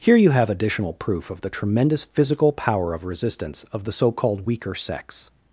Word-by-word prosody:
Here 235 Hz, -, +7 dB
you 205 Hz, -7 st, +7 dB
have 125 Hz, -5 st, +3 dB
additional 105 Hz, +1 st, -2 dB
proof -, -, -5 dB
of -, -, -11 dB
the 95 Hz, -, -7 dB
tremendous 125 Hz, +10 st, +1 dB
physical 150 Hz, +1 st, +3 dB
power 95 Hz, -, -2 dB
of 80 Hz, -, -12 dB
resistance 90 Hz, -2 st, -1 dB
of 110 Hz, -3 st, -8 dB
the 110 Hz, -, -6 dB
so 120 Hz, +2 st, +5 dB
called 105 Hz, -2 st, -3 dB
weaker 115 Hz, -5 st, -4 dB
sex." -, -, -4 dB
110 Hz, 195 wpm, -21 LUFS, 95-145 Hz, -, Here